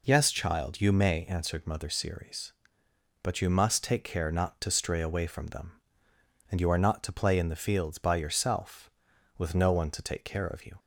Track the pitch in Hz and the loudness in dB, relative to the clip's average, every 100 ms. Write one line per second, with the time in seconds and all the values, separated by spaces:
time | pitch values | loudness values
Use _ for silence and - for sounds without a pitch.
0 | - 143 143 - 87 80 69 82 101 98 | 6 4 4 0 -2 -2 -4 2 4 6
1 | 98 80 87 90 82 80 85 78 73 - | 6 2 -2 -4 -4 -6 -6 -6 -4 -6
2 | - - - - - _ _ _ _ _ | -6 -10 -14 -14 -14 _ _ _ _ _
3 | _ _ - - 90 92 110 - - 120 | _ _ -6 0 2 4 4 2 0 -2
4 | - 87 80 85 90 _ - - - 82 | -2 -4 -2 0 -2 _ -2 -2 0 -2
5 | 80 85 82 - - - 85 - _ _ | 0 -2 -4 -6 -10 -10 -14 -18 _ _
6 | _ _ _ _ _ 90 87 87 98 - | _ _ _ _ _ 0 2 4 4 2
7 | - - 101 92 85 78 - 101 80 - | -6 0 2 4 0 -4 -2 0 -2 -2
8 | 87 85 76 - 127 110 - - - _ | 0 0 0 -2 -2 -2 -6 -20 -20 _
9 | _ _ _ - 85 90 92 90 78 - | _ _ _ -6 -2 4 4 4 0 -6
10 | - - - 101 95 - - - | -8 -10 -6 -6 -6 -8 -14 -18